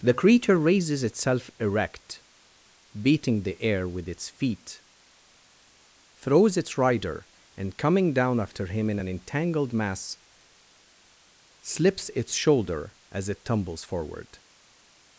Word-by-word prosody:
The 125 +1 +5
creature 200 - +6
raises 160 -4 +2
itself 125 +2 -1
erect, 105 -5 -3 0.8
beating 130 -4 +2
the 95 - -6
air 100 -5 0
with 90 0 -8
its 85 - -7
feet, - - -5 1.4
throws 180 +9 +5
its 170 - -2
rider, 130 -3 0 0.3
and 95 -1 -8
coming 180 +3 +3
down 125 -2 +2
after 100 -1 -6
him 110 +4 -2
in 105 - -2
an 95 -2 -4
entangled 145 - -3
mass, 105 -4 -3 1.4
slips 190 +4 +1
its 125 - -2
shoulder 125 - +1 0.2
as 100 +1 -5
it 100 - -7
tumbles 95 -8 -3
forward. - - -9
120 Hz, 120 wpm, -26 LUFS, 100-150 Hz, 1.4 s, creature